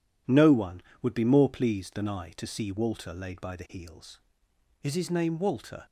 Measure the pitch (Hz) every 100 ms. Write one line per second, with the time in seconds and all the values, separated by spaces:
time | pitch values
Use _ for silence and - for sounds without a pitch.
0 | _ _ - 131 156 123 92 90 _ _
1 | 123 117 117 143 135 - 123 101 90 -
2 | 104 98 87 - 110 - 104 98 113 107
3 | - 87 92 90 95 87 90 92 82 78
4 | - - _ _ _ _ _ _ 147 165
5 | 170 170 165 160 196 120 - - -